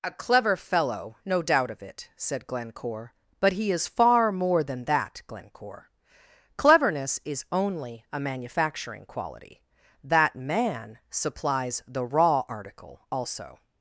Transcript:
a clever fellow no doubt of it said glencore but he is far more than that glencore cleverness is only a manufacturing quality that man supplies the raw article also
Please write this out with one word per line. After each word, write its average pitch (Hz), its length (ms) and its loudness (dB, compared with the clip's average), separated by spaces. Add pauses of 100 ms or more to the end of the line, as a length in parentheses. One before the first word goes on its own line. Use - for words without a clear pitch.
a 185 60 -6
clever 220 460 2
fellow 117 680 -2
no 185 180 0
doubt 139 260 4
of 104 140 -12
it - 320 -16
said - 320 -6
glencore 117 640 -8 (260)
but 196 140 4
he 208 180 -2
is 170 160 -2
far 233 440 4
more 180 320 2
than 127 220 -6
that 135 420 -2
glencore 101 640 -16 (680)
cleverness 226 680 4
is 143 280 -6
only 165 600 -4
a 143 80 -6
manufacturing 131 880 -4
quality - 580 -10 (400)
that 156 320 4
man 131 640 -4 (120)
supplies 131 760 -4
the 127 180 -4
raw 147 420 4
article 98 640 -14
also 117 480 -6 (220)